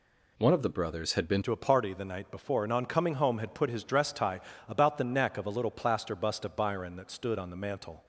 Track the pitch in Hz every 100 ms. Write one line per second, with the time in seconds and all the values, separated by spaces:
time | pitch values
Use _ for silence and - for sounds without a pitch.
0 | _ _ _ _ 120 170 110 - 82 80
1 | 82 - 85 98 98 110 - 131 104 92
2 | 98 92 101 - - 127 104 120 123 160
3 | 175 139 143 113 110 - 139 117 - 135
4 | 143 - 104 92 - - - 107 147 147
5 | 123 135 117 - 101 107 113 - 120 110
6 | - 95 107 - 104 - 104 98 90 90
7 | 92 - 120 104 90 87 101 98 - 78